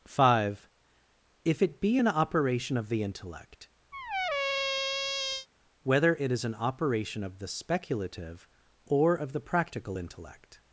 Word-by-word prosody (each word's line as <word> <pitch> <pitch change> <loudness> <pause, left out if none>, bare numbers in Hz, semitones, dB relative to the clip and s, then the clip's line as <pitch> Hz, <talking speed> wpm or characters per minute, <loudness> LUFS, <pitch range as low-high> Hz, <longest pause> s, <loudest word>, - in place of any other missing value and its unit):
Five, 110 -7 +4 0.8
If 165 +3 +1
it 190 - +1
be 220 +6 +3
an 250 -4 +5
operation 140 - +1
of 110 -2 -5
the 115 -1 -1
intellect, 95 -7 -10 2.1
whether 140 +6 +5
it 140 -4 -3
is 125 -1 -1
an 115 -1 -3
operation 115 -3 -2
of 95 0 -11
the 95 -1 -10
speculative 95 - -5 0.4
or 155 +5 +4
of 150 -5 -7
the 150 - -3
practical 155 - -2
intellect? 90 -2 -13
125 Hz, 125 wpm, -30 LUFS, 100-160 Hz, 2.1 s, an